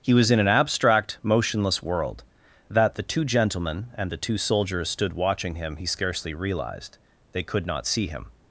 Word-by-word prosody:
He 125 - +4
was 120 -1 +6
in 120 - +6
an 100 - +4
abstract, 110 -2 +4
motionless 110 -5 +2
world. 90 +2 -4 0.5
That 110 +1 +3
the - - -5
two 160 - -1
gentlemen 105 - 0
and 100 -6 -5
the 80 - -5
two 110 +6 -2
soldiers 95 -5 0
stood 100 -5 -2
watching 90 -1 -2
him, 80 -2 -7
he 90 - -11
scarcely 85 -2 -2
realized. 90 +1 -6 0.4
They - - -3
could - - -3
not - - -4
see - - +1
him. - - -11
100 Hz, 185 wpm, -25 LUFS, 90-110 Hz, 0.5 s, was